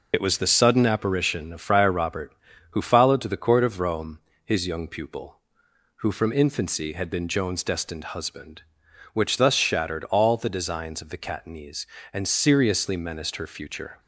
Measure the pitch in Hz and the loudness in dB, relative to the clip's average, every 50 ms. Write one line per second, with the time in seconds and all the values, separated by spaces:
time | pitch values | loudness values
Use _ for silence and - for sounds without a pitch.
0 | _ _ - - 95 95 - - 92 - - - 120 120 120 127 123 117 110 107 | _ _ -2 0 2 0 0 0 2 2 4 6 6 6 6 6 4 4 2 0
1 | - 101 95 90 87 - - 85 76 80 82 80 - - 101 101 101 98 90 87 | 0 -2 -2 0 -2 -4 -4 -6 -10 -12 -12 -14 -2 2 4 6 6 4 2 0
2 | 82 80 - 82 76 - _ _ _ _ - - _ _ - - - - - 120 | -4 -4 -6 -8 -12 -12 _ _ _ _ -20 -20 _ _ -4 -4 0 6 6 6
3 | 127 135 135 131 - 98 95 - - - 117 123 120 120 104 92 90 87 82 80 | 8 6 4 2 0 -4 -6 -2 2 4 4 4 4 0 -2 -2 -2 -2 -2 -2
4 | 80 80 76 - _ _ _ _ _ - 110 95 87 92 82 82 82 78 - - | -6 -8 -12 -14 _ _ _ _ _ -2 -2 -2 0 -4 -4 -6 -6 -8 -8 -12
5 | 76 69 - 69 65 - _ _ _ _ _ _ _ _ _ _ _ _ _ _ | -12 -10 -10 -12 -12 -12 _ _ _ _ _ _ _ _ _ _ _ _ _ _
6 | - 107 98 - 113 110 117 139 143 143 - - 98 82 - - 80 78 78 87 | -2 -2 0 2 0 0 2 2 2 2 2 -2 -2 -2 -2 -4 -4 -6 -4 -6
7 | 92 85 92 87 87 85 - 101 95 90 92 87 - - 90 82 - - 87 78 | -6 -4 -4 -4 -4 -2 -2 -2 -2 -2 -4 -4 -2 -2 -2 -4 -4 -6 -8 -10
8 | 76 - - 87 80 - _ - 73 78 78 - _ _ _ _ _ _ _ - | -10 -10 -10 -8 -8 -8 _ -10 -18 -18 -20 -20 _ _ _ _ _ _ _ -20
9 | - - _ 110 104 - - - 123 139 - - - - - 85 80 - 80 80 | -20 -6 _ -2 0 0 2 4 4 4 4 2 0 0 0 -2 -2 -2 -6 -8
10 | - - - 101 110 113 117 113 - 113 90 92 85 87 85 82 80 80 80 - | -4 0 2 4 4 4 2 0 -2 -4 -4 -4 -4 -4 -6 -6 -6 -8 -10 -10
11 | 78 78 - - - - 85 - _ 80 82 80 73 73 73 - - _ - - | -10 -10 -12 -10 -8 -10 -10 -10 _ -14 -14 -14 -14 -12 -12 -12 -12 _ -16 -20
12 | - - - 101 98 - - - - 151 143 139 131 110 98 - - - 95 87 | -20 -10 -8 -4 0 0 2 4 6 6 6 6 6 4 2 0 0 -2 -4 -4
13 | 85 82 80 78 78 - - - 82 - - - 80 73 - - 78 78 - _ | -4 -6 -8 -6 -8 -8 -8 -8 -12 -12 -10 -14 -12 -12 -10 -12 -12 -12 -14 _
14 | _ | _